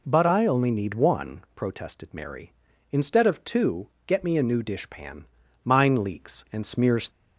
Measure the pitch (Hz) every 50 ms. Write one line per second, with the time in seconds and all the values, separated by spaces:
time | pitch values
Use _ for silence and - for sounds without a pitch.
0 | _ 143 139 160 170 170 180 208 233 220 127 123 123 123 117 104 101 104 101 110
1 | 131 175 143 76 71 67 67 - - _ _ - 110 98 - - 90 78 - -
2 | - - - 80 73 73 67 65 - _ _ _ _ _ _ _ _ _ - 143
3 | 143 - - 226 233 214 160 - _ - - 240 233 127 85 87 101 _ _ _
4 | _ - 180 202 - 175 170 156 131 117 120 120 110 107 101 90 - _ - -
5 | 73 71 71 73 - _ _ _ _ _ _ _ _ 117 131 135 139 139 135 120
6 | 101 98 87 - _ - - - - _ - 107 107 - - - 123 123 120 113
7 | - - _ _ _ _ _